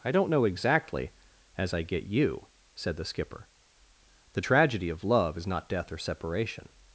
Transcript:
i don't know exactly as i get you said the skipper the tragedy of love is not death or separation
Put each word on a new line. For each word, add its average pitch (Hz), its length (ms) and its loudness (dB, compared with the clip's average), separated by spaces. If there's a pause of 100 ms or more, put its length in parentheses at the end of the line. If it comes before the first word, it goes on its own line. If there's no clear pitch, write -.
i 123 80 -2
don't 185 200 4
know 147 140 6
exactly 98 680 0 (440)
as 95 180 -2
i 85 80 0
get 85 220 -2
you 104 440 0 (280)
said 82 200 -4
the 80 100 -6
skipper - 420 -8 (840)
the 101 80 -2
tragedy 120 500 2
of 82 140 -6
love 95 340 2
is 85 100 -6
not 90 220 -4
death 90 220 -4
or 82 60 -8
separation 85 720 -6 (240)